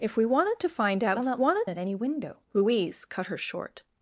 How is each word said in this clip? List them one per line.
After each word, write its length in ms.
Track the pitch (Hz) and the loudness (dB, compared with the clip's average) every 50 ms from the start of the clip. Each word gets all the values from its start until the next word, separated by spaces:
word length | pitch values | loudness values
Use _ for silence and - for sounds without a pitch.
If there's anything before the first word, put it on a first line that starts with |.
"If 160 | 220 220 - | -4 0 0
we 80 | 233 226 | 2 2
wanted 320 | 233 254 285 359 415 466 - | 4 4 4 4 2 0 0
to 80 | - 349 | -2 -4
find 340 | - - 214 202 196 190 226 | 0 0 0 2 2 2 2
out" 160 | 202 190 208 | 2 2 2
"I'll 20 | 254 | 0
not 160 | 262 247 | -2 0
wanted 320 | 233 254 294 359 415 466 | 2 2 2 2 2 0
at 140 | - 175 170 | -2 -4 -4
any 160 | 180 196 196 | -4 -4 -2
window!" 440 | 190 233 269 311 302 196 147 - _ _ _ | -2 -2 -2 -2 -4 -6 -8 -12 _ _ _
Louise 520 | - 202 196 220 240 220 180 160 - - - | 2 2 4 4 2 2 0 -2 -4 -8 -10
cut 220 | _ - - 185 | _ -6 -8 -6
her 100 | - 175 | -6 -6
short. 460 | - - - - 90 98 - _ - _ _ _ _ | -8 -6 -8 -8 -8 -10 -10 _ -18 _ _ _ _